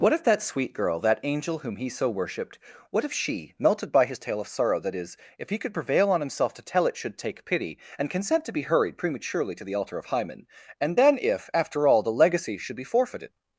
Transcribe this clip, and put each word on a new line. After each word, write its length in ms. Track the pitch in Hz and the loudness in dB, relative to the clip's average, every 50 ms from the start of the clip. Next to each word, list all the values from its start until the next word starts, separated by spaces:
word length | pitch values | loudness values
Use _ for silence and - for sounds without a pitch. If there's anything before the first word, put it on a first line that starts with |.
What 120 | 165 214 294 | 4 4 2
if 100 | 330 - | 4 2
that 180 | 240 208 - | 2 2 2
sweet 320 | - - - 139 131 - _ | 0 -4 -2 -2 -4 -2 _
girl, 260 | - 101 90 82 85 | -2 0 0 0 2
that 180 | 98 110 113 - | 2 2 2 2
angel 380 | - 143 147 147 143 170 160 151 | 0 -4 -4 -2 -4 -4 -6 -4
whom 160 | - 123 101 | -6 -8 -6
he 120 | 92 127 | -6 -6
so 220 | 127 - - 139 123 | -8 -4 -2 -2 -2
worshipped, 480 | 104 98 90 87 - - 92 - - - _ - - - - _ | 0 -2 -4 -4 -4 -8 -8 -8 -10 -20 _ -20 -20 -20 -16 _
what 160 | - 208 302 | -2 -2 -2
if 80 | 277 - | -2 -6
she, 400 | - - - 123 92 76 71 _ _ | -4 -4 -4 -4 -6 -8 -12 _ _
melted 320 | 139 160 214 - - 156 | 2 2 2 2 -4 2
by 160 | - 139 127 | 4 4 4
his 100 | 139 131 | 4 0
tale 240 | 107 - 123 107 107 | -8 -6 -4 -4 -4
of 60 | 101 | -4
sorrow 320 | - - - 123 113 95 82 | -6 -2 0 0 2 2 0
that 160 | 82 98 92 | 0 -2 -4
is, 200 | 90 87 87 - _ - - _ | -4 -6 -8 -12 _ -20 -20 _
if 140 | - 139 - | -14 -8 -6
he 80 | 202 214 | -6 -4
could 160 | - 240 208 | -4 -4 -6
prevail 340 | 175 131 - 135 170 202 202 | -6 -2 0 2 2 4 4
on 120 | 190 165 | 2 0
himself 340 | 151 139 - - 135 120 - | 0 -4 0 0 -2 -2 -2
to 80 | - - | -10 -16
tell 240 | - - 185 170 | 0 0 2 2
it 100 | 139 - | 2 -2
should 220 | - - 117 - - | -2 -10 -10 -8 -6
take 260 | - 113 - - _ | -8 -8 -8 -8 _
pity, 320 | - 180 151 107 82 73 _ - - - - | -4 -2 -2 -2 -6 -8 _ -18 -20 -6 -6
and 100 | 185 185 | -6 -2
consent 340 | - 185 196 - 320 330 320 | -2 -4 0 0 0 0 0
to 60 | - | -2
be 120 | 185 156 139 | -4 -4 0
hurried 340 | - 160 147 110 85 - | 2 2 4 4 2 -2
prematurely 560 | - - 170 143 110 - - - 175 139 101 87 | -4 -4 -2 -2 -4 -6 -4 -2 -2 -2 -2 -4
to 100 | - 101 | -8 -6
the 120 | 98 95 | -4 -2
altar 240 | 101 95 - 90 85 | -2 -2 -2 -6 -8
of 60 | - | -4
Hymen; 420 | - 135 123 107 82 65 52 - _ - - - - - _ | -2 -2 -2 -2 -4 -8 -14 -18 _ -20 -20 -20 -20 -6 _
and 180 | 143 156 175 | -2 0 4
then 220 | 233 262 294 285 | 6 6 6 6
if, 320 | - - 117 101 92 - - - | 6 2 2 0 0 -2 -2 -2
after 320 | 165 156 - - 147 147 | -2 -2 0 -2 2 4
all, 160 | 143 123 110 | 6 6 6
the 120 | 95 113 110 | 4 2 4
legacy 420 | 127 156 180 160 - - - 104 | 6 6 6 4 0 -2 -4 -8
should 220 | 87 - - 117 | -8 -8 -10 -10
be 80 | 113 131 | -10 -8
forfeited! 460 | - - 240 254 - - 143 - - _ _ _ _ _ | 0 0 0 0 0 -4 -12 -12 -12 _ _ _ _ _